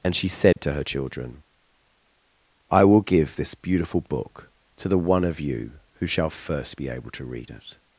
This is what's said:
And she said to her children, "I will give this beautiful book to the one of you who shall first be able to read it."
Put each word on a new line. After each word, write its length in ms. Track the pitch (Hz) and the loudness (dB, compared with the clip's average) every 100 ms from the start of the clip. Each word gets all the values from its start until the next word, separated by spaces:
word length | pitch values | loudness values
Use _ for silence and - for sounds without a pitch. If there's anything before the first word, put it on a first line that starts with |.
And 120 | 92 | 0
she 120 | 90 95 | 0 0
said 340 | - 101 85 | 4 4 4
to 120 | - | 0
her 100 | 73 | -4
children, 600 | 71 69 65 - 62 60 _ _ _ _ _ _ _ _ _ _ _ _ _ | -4 -4 -6 -8 -12 -14 _ _ _ _ _ _ _ _ _ _ _ _ _
"I 120 | 98 | 6
will 160 | 98 107 | 8 6
give 360 | 101 92 73 | 6 2 2
this 180 | - - | -2 -8
beautiful 460 | - - 92 80 87 | -6 -2 -2 0 -4
book 520 | - 65 - - - _ _ - | -4 -6 -6 -14 -20 _ _ -8
to 100 | 95 | 0
the 100 | 95 | 0
one 280 | 85 92 | 2 2
of 140 | 87 80 | 2 -2
you 320 | 73 58 55 65 _ | -6 -6 -8 -14 _
who 120 | _ 87 | _ -2
shall 220 | - 80 | 0 -2
first 480 | - - 76 65 - | -4 -6 -6 -6 -8
be 120 | 67 | -8
able 220 | 62 58 | -10 -12
to 140 | - 64 | -12 -12
read 260 | 60 58 | -12 -14
it." 280 | 55 - - _ | -18 -20 -20 _